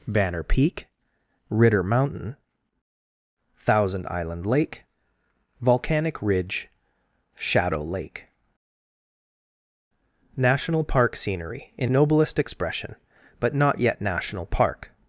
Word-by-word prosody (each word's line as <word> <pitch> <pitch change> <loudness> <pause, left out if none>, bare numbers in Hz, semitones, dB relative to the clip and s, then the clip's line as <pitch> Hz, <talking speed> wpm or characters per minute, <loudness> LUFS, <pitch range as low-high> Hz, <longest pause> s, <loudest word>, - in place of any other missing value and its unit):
Banner 95 -6 0
Peak, - - 0 0.6
Ritter 110 -2 +5
Mountain, 125 +9 -1 1.2
Thousand 95 -3 +1
Island 85 0 -6
Lake, 140 +9 0 0.8
Volcanic 150 +6 +1
Ridge, 95 -3 -1 0.7
Shadow 75 -1 +1
Lake 90 +5 -8 2.1
national 135 +5 +2
park 125 -5 +2
scenery 90 -5 -4
in 125 - -1
noblest 150 +4 +4
expression, - - -3 0.4
but 120 +4 0
not 140 0 +3
yet - - +1
national - - -3
park. - - -1
115 Hz, 90 wpm, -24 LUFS, 95-140 Hz, 2.1 s, Ritter